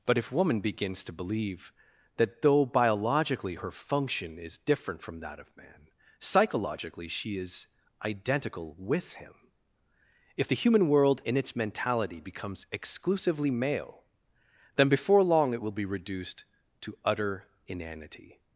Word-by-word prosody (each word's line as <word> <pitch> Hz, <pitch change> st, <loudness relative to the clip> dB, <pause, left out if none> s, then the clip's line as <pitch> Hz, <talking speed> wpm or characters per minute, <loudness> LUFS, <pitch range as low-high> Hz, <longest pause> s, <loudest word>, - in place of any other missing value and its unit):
But 125 Hz, -, +4 dB
if 115 Hz, -2 st, -2 dB
woman 155 Hz, -, +2 dB
begins 100 Hz, -2 st, -3 dB
to -, -, -10 dB
believe 95 Hz, +2 st, -5 dB, 0.4 s
that, 115 Hz, 0 st, +1 dB
though 145 Hz, -1 st, +6 dB
biologically 120 Hz, -, +2 dB
her -, -, -8 dB
function 120 Hz, -, -3 dB
is 85 Hz, -1 st, -9 dB
different -, -, -1 dB
from 80 Hz, -, -11 dB
that 75 Hz, -2 st, -11 dB
of -, -, -21 dB
man, -, -, -23 dB, 0.3 s
psychologically 85 Hz, -, +1 dB
she 100 Hz, +5 st, -4 dB
is 90 Hz, -1 st, -3 dB, 0.4 s
identical 105 Hz, -, -3 dB
with 150 Hz, -, -3 dB
him; -, -, -18 dB, 1.0 s
if -, -, -1 dB
the -, -, +2 dB
human 220 Hz, -7 st, +5 dB
world 140 Hz, -2 st, +5 dB
in 115 Hz, -, 0 dB
its 135 Hz, -, +1 dB
mentality 110 Hz, -5 st, -2 dB
becomes 95 Hz, +3 st, -8 dB
exclusively 175 Hz, -6 st, 0 dB
male, 130 Hz, +4 st, -3 dB, 0.7 s
then 140 Hz, -, +8 dB
before 195 Hz, +9 st, +6 dB
long 160 Hz, -7 st, +4 dB
it 115 Hz, -1 st, -5 dB
will 105 Hz, 0 st, -4 dB
be 100 Hz, -1 st, -4 dB
reduced 95 Hz, -1 st, -7 dB, 0.4 s
to -, -, -9 dB
utter 100 Hz, -2 st, -1 dB, 0.2 s
inanity. 80 Hz, -4 st, -11 dB
110 Hz, 140 wpm, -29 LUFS, 95-140 Hz, 1.0 s, then